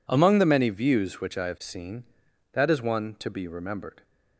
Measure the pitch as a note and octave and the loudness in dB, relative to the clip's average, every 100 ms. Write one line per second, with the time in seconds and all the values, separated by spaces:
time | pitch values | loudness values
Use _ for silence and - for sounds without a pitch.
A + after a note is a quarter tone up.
0 | - C3 F3+ G#3 F3 C#3+ B2 G2 C3 B2 | 0 4 6 6 6 4 2 0 2 2
1 | F#2+ - F#2+ - F2+ F2 - F#2 F2 A2+ | 0 -6 -8 -6 -6 -8 -12 -12 -10 -12
2 | B2 _ _ _ _ B2+ D3 D3 A#2 A2 | -14 _ _ _ _ -2 0 2 0 -2
3 | G#2+ G#2+ A#2+ G2 F2 E2+ F#2 G2+ E2 _ | -4 -8 -8 -8 -8 -8 -8 -8 -10 _
4 | _ _ _ | _ _ _